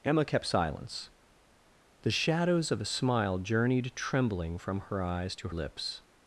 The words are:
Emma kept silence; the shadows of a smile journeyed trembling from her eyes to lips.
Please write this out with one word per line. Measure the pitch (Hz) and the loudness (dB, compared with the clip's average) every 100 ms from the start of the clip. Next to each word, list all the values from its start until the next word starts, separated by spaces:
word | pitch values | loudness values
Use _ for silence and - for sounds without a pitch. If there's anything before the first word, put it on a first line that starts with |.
Emma | 131 156 | 2 2
kept | 147 127 | 2 0
silence; | - 101 82 50 - - - _ _ _ _ _ _ _ _ _ | 0 0 0 -2 -10 -12 -14 _ _ _ _ _ _ _ _ _
the | 147 | -2
shadows | - - 160 175 175 160 | 2 2 2 4 2 2
of | 110 | -2
a | |
smile | 104 - 127 120 101 92 | -2 0 2 2 2 0
journeyed | 92 113 120 127 123 | 2 2 4 2 0
trembling | - - 139 123 92 82 85 | -6 -2 0 2 0 -4 -4
from | - 95 | -4 -4
her | - 98 | -4 -4
eyes | 90 87 92 | -2 -2 -4
to | - 92 | -6 -6
lips. | 82 76 - - - _ _ | -4 -6 -6 -8 -8 _ _